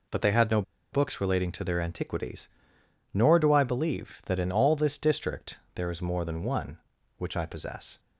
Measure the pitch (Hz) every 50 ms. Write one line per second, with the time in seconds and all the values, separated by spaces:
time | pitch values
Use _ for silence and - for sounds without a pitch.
0 | _ _ - 98 - 107 101 117 117 110 113 107 98 _ _ _ _ _ - 143
1 | 143 - - - 101 92 92 92 92 87 87 - 90 90 87 87 85 85 85 -
2 | - - - 82 - - - - - - _ _ _ _ _ _ _ _ _ _
3 | _ _ - 98 113 143 170 170 151 147 147 143 139 127 131 120 156 170 117 90
4 | - - - - - - 95 87 90 90 92 104 123 147 156 143 151 143 - -
5 | - 156 147 - - - - - _ - - - _ _ _ - 90 87 85 82
6 | 87 87 87 90 85 82 80 82 87 117 139 92 78 - 80 - _ _ _ _
7 | _ _ _ _ 90 87 - 92 82 80 - 78 - - - - - - - -
8 | _ _ _